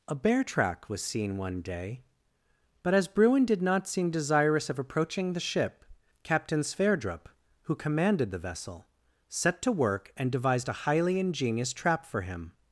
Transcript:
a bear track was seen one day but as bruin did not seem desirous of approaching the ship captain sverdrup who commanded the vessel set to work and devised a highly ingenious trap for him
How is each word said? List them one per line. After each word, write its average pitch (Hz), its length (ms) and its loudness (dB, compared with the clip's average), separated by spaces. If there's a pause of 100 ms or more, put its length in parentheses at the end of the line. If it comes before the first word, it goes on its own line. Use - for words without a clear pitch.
a 156 80 -2
bear 233 280 2
track - 480 0
was 101 160 -4
seen 101 340 -2
one 92 240 -4
day 92 420 -8 (800)
but 180 120 2
as 196 140 4
bruin 247 380 6
did 208 160 2
not 185 260 0
seem 175 220 0
desirous 151 600 2
of 135 100 -4
approaching 170 540 -2
the 175 60 -4
ship - 440 -2 (400)
captain 156 380 0
sverdrup 139 640 -2 (360)
who 156 120 -2
commanded 156 560 0
the 92 60 -6
vessel 87 500 -10 (400)
set - 340 -2
to 254 100 0
work 110 440 0
and 127 160 -2
devised 127 360 0
a - 160 -6
highly 175 360 2
ingenious 127 540 -2
trap 165 320 -2
for 104 160 -4
him 87 320 -10 (180)